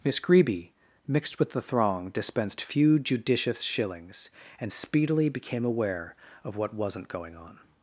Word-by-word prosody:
Miss 140 -2 +3
Greeby 175 - +4 0.3
mixed - - 0
with - - +1
the - - -3
throng, 100 -6 0
dispensed 105 +1 -2
few 150 +1 +5
judicious 125 -3 0
shillings 90 -6 -3 0.3
and - - -3
speedily 155 0 +2
became 125 -3 -5
aware 100 -8 -2 0.3
of 105 - -8
what 105 +1 -3
wasn't 100 -4 -5
going 85 -1 -9
on. 85 0 -19
110 Hz, 145 wpm, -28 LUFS, 95-130 Hz, 0.3 s, few